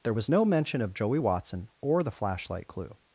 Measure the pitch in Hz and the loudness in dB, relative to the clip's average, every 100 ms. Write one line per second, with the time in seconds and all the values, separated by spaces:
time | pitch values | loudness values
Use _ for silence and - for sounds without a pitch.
0 | 120 113 110 180 220 165 156 139 107 92 | 0 -2 2 4 4 2 2 -2 -2 -2
1 | 107 143 117 90 - 92 98 _ 139 165 | 0 2 2 0 -2 -8 -10 _ 0 2
2 | 147 - 101 92 - 92 - - 78 - | 0 -2 -4 -2 -4 -8 -8 -10 -10 -14
3 | _ | _